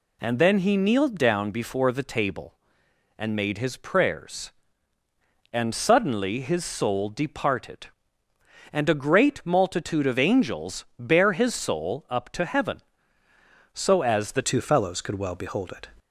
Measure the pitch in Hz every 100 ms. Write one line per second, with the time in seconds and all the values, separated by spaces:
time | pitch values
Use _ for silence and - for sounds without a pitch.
0 | _ _ 113 120 175 202 185 196 196 247
1 | 294 202 123 104 104 101 117 131 131 123
2 | - 123 101 82 69 _ _ _ _ _
3 | _ - 110 107 101 101 127 - - 185
4 | 131 78 - - - _ _ _ _ _
5 | _ _ _ _ _ 120 117 - - 254
6 | 196 107 95 117 131 175 - - 117 98
7 | 104 107 151 - 147 127 - - - _
8 | _ _ _ _ _ - - 151 147 151
9 | 139 180 285 - 175 180 190 175 - 156
10 | 139 120 151 262 160 80 87 - - -
11 | 120 165 202 175 247 - - 80 80 123
12 | _ 123 - - 165 196 - 85 _ _
13 | _ _ _ _ _ _ _ - - 185
14 | 127 107 107 - - 123 - 147 95 90
15 | - 101 95 90 95 107 92 - - -
16 | _